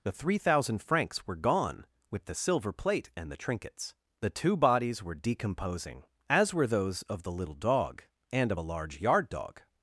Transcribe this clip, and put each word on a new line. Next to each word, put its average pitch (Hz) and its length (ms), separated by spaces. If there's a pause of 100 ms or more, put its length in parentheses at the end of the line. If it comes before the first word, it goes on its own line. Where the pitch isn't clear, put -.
The 101 80
three 190 280
thousand 139 420
francs - 460
were 92 80
gone, 110 500 (240)
with - 160
the 90 80
silver 113 380
plate 185 440
and 82 160
the 139 60
trinkets. - 560 (260)
The 104 120
two 190 260
bodies 120 460
were 85 100
decomposing, 90 920 (220)
as 185 280
were 156 100
those 98 380
of 101 180
the 90 100
little 87 220
dog 95 480 (300)
and 123 200
of 87 80
a 82 120
large 78 320
yard 139 280
dog. 55 320 (220)